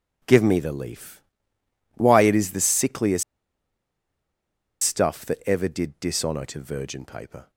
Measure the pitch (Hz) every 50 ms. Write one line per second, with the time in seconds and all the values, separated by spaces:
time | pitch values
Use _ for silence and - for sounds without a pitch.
0 | _ _ _ _ _ - 135 120 110 107 95 87 73 78 71 69 65 60 58 -
1 | - - - _ _ _ _ _ _ _ _ _ _ _ _ _ _ _ _ -
2 | 113 120 120 110 107 107 104 107 101 92 - 95 - - - - - 131 - -
3 | 117 104 92 90 - _ _ _ _ _ _ _ _ _ _ _ _ _ _ _
4 | _ _ _ _ _ _ _ _ _ _ _ _ _ _ _ _ - - - -
5 | 98 80 - - - - 92 - - - 98 87 92 87 76 - 87 78 - _
6 | - 87 82 - - 80 78 73 65 - - 73 67 65 76 69 67 65 - 67
7 | 65 - - 55 57 - - 64 62 _ _